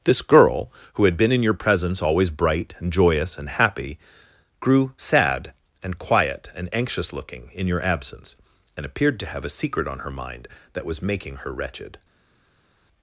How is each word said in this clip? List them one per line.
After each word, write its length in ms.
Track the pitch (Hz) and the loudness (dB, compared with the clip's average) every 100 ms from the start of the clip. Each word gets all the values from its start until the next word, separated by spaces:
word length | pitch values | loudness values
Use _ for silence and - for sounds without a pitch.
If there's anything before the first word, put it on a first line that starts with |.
"This 200 | - 127 | 6 4
girl, 480 | - 156 78 64 - - - | 8 8 8 4 -8 -16 -12
who 120 | - | 2
had 100 | 98 | 2
been 160 | 85 113 | 4 2
in 120 | 127 | 2
your 100 | 110 | 0
presence 480 | 98 107 95 90 92 | 0 0 0 0 -2
always 300 | 78 80 92 | 0 2 0
bright 440 | 76 82 78 - - | 0 0 0 -6 -8
and 120 | 87 | -4
joyous 460 | 87 87 78 78 - | 2 4 2 -2 -8
and 100 | 71 | -8
happy, 520 | - 110 - 65 76 _ _ _ _ _ _ | 0 0 0 -10 -12 _ _ _ _ _ _
grew 340 | 127 135 131 - | 2 2 2 -2
sad 560 | - 147 78 65 - _ _ _ | 2 2 2 -2 -8 _ _ _
and 160 | 92 - | -10 -10
quiet 500 | - 110 73 - - | 0 2 2 -6 -14
and 140 | - 90 | -12 -6
anxious 400 | 113 123 - 80 | -4 -4 -4 -6
looking 360 | 71 - 62 58 | -8 -12 -18 -16
in 140 | - 92 | -6 -2
your 160 | 87 | 0
absence, 520 | 92 82 - - - - _ _ _ | 0 -2 -4 -12 -16 -18 _ _ _
and 100 | - | -12
appeared 340 | 71 - 143 110 | -12 0 0 0
to 80 | 101 | -8
have 180 | 71 | -8
a 40 | 69 | -2
secret 380 | - - 90 71 | -2 -2 -4 -6
on 120 | 67 | -8
her 120 | 73 | -10
mind 360 | 67 64 60 62 - _ | -10 -12 -14 -18 -20 _
that 120 | - | -10
was 180 | - - | -6 -4
making 340 | 95 101 - 69 | -4 -4 -6 -12
her 160 | 67 | -10
wretched. 460 | 65 67 - - - _ _ _ _ _ _ _ _ _ _ | -8 -8 -10 -16 -18 _ _ _ _ _ _ _ _ _ _